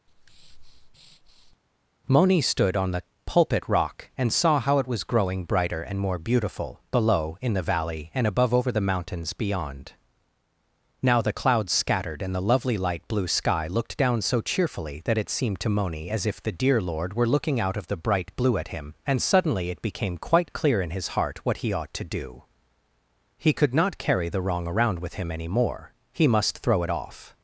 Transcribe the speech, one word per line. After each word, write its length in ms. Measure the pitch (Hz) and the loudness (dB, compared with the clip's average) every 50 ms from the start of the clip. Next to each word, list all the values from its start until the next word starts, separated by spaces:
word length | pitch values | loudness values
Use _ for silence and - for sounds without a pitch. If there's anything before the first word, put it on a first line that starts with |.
| _ _ _ - - - - - - - - - - - - - - - - - - - - _ _ - - - - - - _ _ _ _ _ _ _ _ _ _ | _ _ _ -20 -20 -20 -20 -20 -20 -18 -16 -16 -16 -16 -18 -20 -20 -20 -20 -20 -20 -20 -20 _ _ -20 -20 -20 -20 -20 -20 _ _ _ _ _ _ _ _ _ _
Moni 320 | - 131 143 185 185 190 170 | 4 6 6 6 6 6 4
stood 380 | 131 - - - 113 95 92 | 2 0 2 2 2 2 2
on 140 | 98 95 92 | 0 0 0
the 100 | 90 90 - _ _ _ _ | -2 -4 -6 _ _ _ _
Pulpit 380 | - - 175 160 _ 123 95 - | 0 2 2 4 _ 2 -2 0
rock 440 | - 104 90 80 73 - - - - _ | 2 2 2 2 0 -4 -14 -20 -16 _
and 160 | - 131 117 | -2 -2 0
saw 280 | - - - 165 151 139 | 0 2 2 2 2 2
how 180 | 110 139 143 | 2 2 2
it 100 | 143 123 | 2 0
was 160 | 127 120 107 - | 0 -4 -6 -4
growing 400 | - 123 117 101 92 95 95 87 | 0 2 2 2 2 0 -4 -2
brighter 380 | - 107 92 87 85 87 80 | 0 0 0 2 0 -2 -6
and 180 | 73 65 98 98 | -6 -4 -4 -2
more 200 | 98 95 92 87 | -2 -2 -2 -4
beautiful 600 | 82 113 123 120 107 95 - - 85 64 - - _ _ | -2 0 2 2 2 0 -4 -6 -8 -8 -8 -14 _ _
below 480 | - 123 110 110 104 82 78 78 82 - | 0 2 4 4 2 2 0 -4 -6 -4
in 140 | - 123 104 | -4 -2 0
the 80 | 95 85 | 0 0
valley 480 | 98 90 82 80 82 82 78 76 78 - | 0 0 0 0 -2 -4 -6 -8 -6 -4
and 140 | 131 120 | 0 0
above 260 | 110 90 123 127 117 120 | 2 2 2 2 4 2
over 180 | 123 120 123 | 2 2 0
the 100 | 104 107 | 0 0
mountains 520 | 98 98 95 90 87 - 92 85 82 - - | 0 0 0 -2 -2 -4 -6 -6 -6 -8 -4
beyond. 600 | - 104 101 101 92 78 71 67 67 67 - - _ _ _ _ _ _ _ _ _ _ _ _ _ _ _ _ _ _ _ _ _ | -4 -2 -2 0 -2 -2 -4 -8 -10 -14 -16 -20 _ _ _ _ _ _ _ _ _ _ _ _ _ _ _ _ _ _ _ _ _
Now 220 | - 127 123 117 104 | 2 2 4 4 2
the 100 | 110 - | 0 -2
clouds 400 | - - 139 123 113 104 92 - | 0 2 2 2 2 0 0 -2
scattered 480 | - - - 110 95 87 87 78 76 | -2 0 0 -2 -2 -2 -6 -6 -4
and 140 | 95 92 92 | -4 -2 -2
the 80 | 92 92 | 0 2
lovely 340 | 104 123 131 - 131 117 | 2 2 2 2 0 0
light 300 | 92 92 87 87 85 _ | 0 0 -2 -2 -4 _
blue 200 | _ 110 107 92 | _ -2 -2 0
sky 400 | 87 - - - 123 92 82 80 | 0 -2 -2 0 0 0 0 -2
looked 300 | 80 90 113 - _ - | -2 -2 -2 -2 _ -2
down 240 | - 135 127 120 113 | 0 2 2 2 0
so 200 | - - - 117 | 0 0 -2 -2
cheerfully 600 | - - - - 185 - - - 82 76 71 - - | -2 -2 0 0 0 0 -2 -6 -6 -6 -8 -6 -2
that 120 | - 113 | 0 0
it 140 | 107 104 - | 0 0 -2
seemed 280 | - - 139 113 98 - | -4 -2 -2 -2 -2 -2
to 80 | - 110 | -2 0
Moni 420 | 101 104 101 90 82 78 80 92 | 0 0 0 -2 -4 -6 -6 -4
as 160 | 107 104 92 | -4 -2 -2
if 160 | 107 - - - | -2 -4 -2 -6
the 80 | 110 | -6
dear 280 | 90 - 131 135 135 113 | -4 0 2 2 2 2
Lord 360 | 92 90 82 78 85 92 95 | 2 0 -2 -2 -4 -2 0
were 120 | 113 120 | 0 2
looking 320 | 117 135 143 - 160 143 120 | 2 2 0 0 0 -2 0
out 180 | 101 95 95 | 0 0 -2
of 100 | 104 87 | -4 -4
the 100 | - 101 | -4 -6
bright 340 | 85 - 113 104 95 87 - _ | -4 0 0 0 0 0 -4 _
blue 240 | - 123 131 113 120 | 0 2 2 2 0
at 80 | 123 | -2
him, 260 | - - 78 71 76 - _ _ | -4 -8 -8 -8 -10 -14 _ _
and 120 | - 135 127 | -2 -2 0
suddenly 520 | - - - 190 175 170 117 95 87 87 | 0 2 2 2 4 2 0 0 -2 -2
it 100 | 90 - | -4 -4
became 380 | - 107 - - 110 95 90 85 | -6 -6 -4 -2 -4 -4 -4 -6
quite 340 | - - - 175 175 - _ | -2 2 2 2 2 0 _
clear 300 | - - 151 123 101 90 | 0 2 2 2 2 0
in 80 | 80 | -2
his 180 | 85 98 - - | -4 -6 -6 -4
heart 300 | - 107 85 71 - - _ | -2 -2 -2 -2 -4 -4 _
what 140 | 127 107 | -2 -2
he 160 | - - 110 98 | 0 -2 -2 -2
ought 200 | 85 76 - - | -2 -4 -6 -8
to 80 | - - | -10 -8
do. 400 | 80 - 85 69 64 62 64 - _ _ _ _ _ _ _ _ _ _ _ _ _ _ _ _ _ _ _ | -4 -6 -6 -6 -8 -12 -16 -20 _ _ _ _ _ _ _ _ _ _ _ _ _ _ _ _ _ _ _
He 140 | - 156 139 | 0 0 4
could 200 | - 151 127 120 | 4 2 2 4
not 240 | 147 180 196 - | 2 2 2 -2
carry 320 | - - - 127 95 85 85 | -4 0 0 2 2 0 0
the 120 | 82 95 | -2 0
wrong 260 | 90 95 87 87 85 | 0 0 0 0 -2
around 320 | 85 87 107 120 113 95 85 | -2 0 2 2 2 0 -2
with 160 | 85 82 - | -4 -6 -4
him 160 | - 90 82 | -4 -4 -4
any 160 | 82 80 82 | -4 -4 -4
more; 460 | 82 92 117 123 85 - - - - _ _ _ _ _ | -2 0 0 0 0 -2 -6 -12 -20 _ _ _ _ _
he 140 | - 160 | 2 2
must 320 | 135 113 107 104 - - - | 4 4 4 2 0 -6 -2
throw 240 | - 127 107 90 85 | 0 2 2 2 2
it 80 | 82 | 0
off. 420 | 87 76 58 - - - - - - _ | -2 -4 -4 -8 -14 -20 -20 -20 -20 _